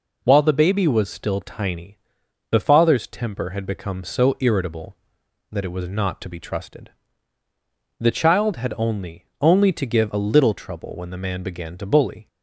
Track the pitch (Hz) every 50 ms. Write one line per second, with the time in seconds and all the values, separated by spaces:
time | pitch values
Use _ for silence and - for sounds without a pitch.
0 | _ _ _ _ _ 127 135 151 143 151 143 131 156 175 196 202 190 156 120 110
1 | 101 - - - - 107 98 98 - - - - 104 95 87 82 85 82 - _
2 | _ _ _ _ _ _ _ _ _ _ - 107 - - 143 156 170 165 147 117
3 | - - - - 123 113 101 - 92 90 92 101 98 95 98 - - 101 92 92
4 | 92 - - - 127 135 131 _ 131 123 110 98 87 85 80 80 87 101 - _
5 | _ _ _ _ _ _ _ _ _ _ 104 104 95 92 90 92 90 90 98 107
6 | 104 95 85 _ - 90 87 85 - - - 82 - - - - 110 - _ _
7 | _ _ _ _ _ _ _ _ _ _ _ _ _ _ _ _ _ _ _ _
8 | 113 117 - - - 160 175 202 214 220 190 117 123 123 113 - 117 117 110 101
9 | 95 87 82 92 _ _ _ _ 143 160 180 196 202 196 - - 139 117 117 113
10 | 110 98 - 104 104 104 113 151 139 113 101 - - - 90 87 87 82 82 85
11 | 90 87 90 90 92 92 92 92 90 95 85 87 85 80 82 85 101 98 127 151
12 | 131 92 - 101 - _ _ _